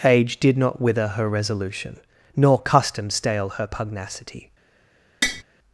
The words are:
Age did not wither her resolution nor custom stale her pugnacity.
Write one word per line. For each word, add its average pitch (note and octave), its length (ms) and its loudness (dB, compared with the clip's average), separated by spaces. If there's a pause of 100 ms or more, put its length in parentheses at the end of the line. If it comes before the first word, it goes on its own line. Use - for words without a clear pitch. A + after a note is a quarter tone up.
Age B2 360 4
did C3+ 180 4
not B2+ 240 0
wither A2+ 280 0
her G#2+ 200 -2
resolution G#2 680 -6 (360)
nor C#3 240 4
custom G#2+ 520 0
stale G#2 380 -4
her G#2 180 -6
pugnacity. - 840 -12 (1200)